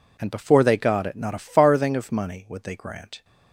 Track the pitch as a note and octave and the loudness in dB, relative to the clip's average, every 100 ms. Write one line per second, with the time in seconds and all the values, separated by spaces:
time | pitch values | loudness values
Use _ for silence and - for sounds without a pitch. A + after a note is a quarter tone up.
0 | _ _ G#2 A2 - C#3+ A#2+ A2 A#2+ G#2 | _ _ -10 -10 2 4 4 2 0 -2
1 | F#2+ - A2 G2+ - - D3+ C#3+ C#3 C3+ | -4 -8 -10 -10 0 4 4 4 -2 -4
2 | - A2+ F#2+ F#2 G2+ F#2 F#2+ F#2+ - - | -4 -6 -6 -12 -14 -14 -12 -14 -14 -16
3 | - - _ _ _ | -18 -20 _ _ _